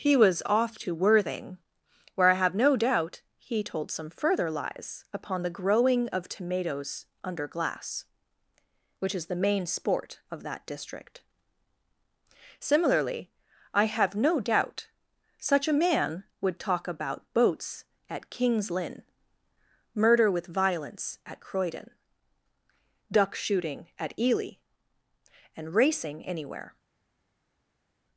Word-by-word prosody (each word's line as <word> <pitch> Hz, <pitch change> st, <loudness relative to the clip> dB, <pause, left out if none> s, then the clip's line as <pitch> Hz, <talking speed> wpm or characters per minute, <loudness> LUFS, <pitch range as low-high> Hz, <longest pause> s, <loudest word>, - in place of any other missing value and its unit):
He 285 Hz, -1 st, +7 dB
was 195 Hz, -7 st, +6 dB
off 220 Hz, +1 st, +2 dB
to 175 Hz, -, -4 dB
Worthing, 195 Hz, 0 st, +3 dB, 0.6 s
where 185 Hz, -1 st, +7 dB
I -, -, +6 dB
have 185 Hz, 0 st, +2 dB
no 270 Hz, +6 st, +5 dB
doubt 230 Hz, -8 st, +1 dB, 0.2 s
he 225 Hz, -4 st, -3 dB
told 160 Hz, -7 st, -5 dB
some 155 Hz, -1 st, -5 dB
further 305 Hz, -, +1 dB
lies 155 Hz, -2 st, -6 dB
upon 185 Hz, -2 st, -4 dB
the 175 Hz, -1 st, -3 dB
growing 240 Hz, +6 st, +3 dB
of 185 Hz, -5 st, -4 dB
tomatoes 175 Hz, -6 st, -4 dB, 0.2 s
under 175 Hz, -6 st, -4 dB
glass, 165 Hz, +2 st, -4 dB, 0.9 s
which 190 Hz, +1 st, -2 dB
is 175 Hz, -4 st, -4 dB
the 180 Hz, 0 st, -3 dB
main 200 Hz, -3 st, +2 dB
sport 180 Hz, -, -2 dB
of -, -, -8 dB
that -, -, -8 dB
district. -, -, -10 dB, 1.4 s
Similarly, 340 Hz, +10 st, +2 dB, 0.5 s
I 205 Hz, -, +6 dB
have 215 Hz, -3 st, +1 dB
no 295 Hz, +9 st, +3 dB
doubt, 225 Hz, -1 st, 0 dB, 0.5 s
such 280 Hz, 0 st, +2 dB
a 300 Hz, -2 st, +3 dB
man 290 Hz, -, +1 dB, 0.2 s
would 190 Hz, -2 st, 0 dB
talk 180 Hz, -2 st, -2 dB
about 155 Hz, -5 st, -6 dB
boats 235 Hz, +1 st, +1 dB, 0.2 s
at -, -, -8 dB
King's 235 Hz, -6 st, +1 dB
Lynn, 180 Hz, +1 st, -4 dB, 0.9 s
murder 225 Hz, 0 st, +6 dB
with 175 Hz, -1 st, -2 dB
violence 180 Hz, -4 st, -2 dB
at -, -, -12 dB
Croydon, 185 Hz, -4 st, -4 dB, 1.2 s
duck 200 Hz, -2 st, +4 dB
shooting 170 Hz, -6 st, -2 dB
at -, -, -6 dB
Ely, 240 Hz, +2 st, +1 dB, 1.0 s
and 160 Hz, +2 st, -9 dB
racing 220 Hz, -, +2 dB
anywhere. 160 Hz, -6 st, -7 dB
190 Hz, 120 wpm, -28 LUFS, 175-230 Hz, 1.4 s, He